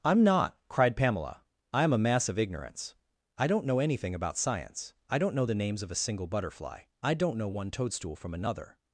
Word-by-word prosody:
I'm 225 +5 +7
not," 190 -3 +5
cried 125 -3 +4
Pamela." 125 -6 0 0.3
I 140 +6 +4
am 160 -4 +5
a - - +5
mass 120 +3 +3
of - - -4
ignorance. 90 - -4 0.4
I - - +2
don't 215 +2 +2
know 130 -1 +2
anything 130 -10 0
about 90 - -4
science. - - -2 0.2
I - - +2
don't 195 -2 +1
know 130 -2 +2
the 115 -2 0
names 105 0 -2
of 95 -4 -9
a - - -7
single 100 -3 -1
butterfly. - - -6 0.2
I 150 +4 +3
don't 165 -7 0
know 110 -2 -2
one 100 0 -5
toadstool 115 -10 -4
from 85 -2 -10
another. 85 - -5
120 Hz, 215 wpm, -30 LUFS, 100-140 Hz, 0.4 s, I'm